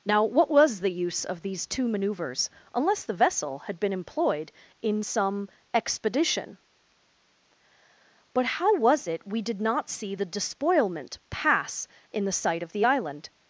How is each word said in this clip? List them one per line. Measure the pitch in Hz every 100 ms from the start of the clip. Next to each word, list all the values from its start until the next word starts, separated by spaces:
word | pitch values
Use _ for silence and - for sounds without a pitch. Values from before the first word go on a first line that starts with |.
Now, | 202 208
what | 220 247 -
was | 285 302 202
the | 190
use | 175 175 -
of | - 170
these | 196 190 -
two | - 247
maneuvers, | 202 196 185 147 127 - - -
unless | - 320 415
the | -
vessel | 175 277 - 147 135
had | - 175
been | 202
employed | 185 170 - 320 151 160 - - _
in | 226 214
some | 208 226 196 202 202 _ _
expedition? | 220 - - 214 226 320 - - 202 _ _ _ _ _ _ _ _ _ _ _ _ _ _ _ _ _
"But | 247 240 -
how | 370 392
was | 226 294 -
it | 170 196
we | 226
did | 208 196
not | 220 262 -
see | - 202
the | 190
'Despoilment' | 190 202 - - 302 359 208 165 127 - _
pass | - 311 202 147 - - - _
in | 214
the | 196 185
sight | 196 165
of | 170
the | 208
island?" | 233 277 165 143 - _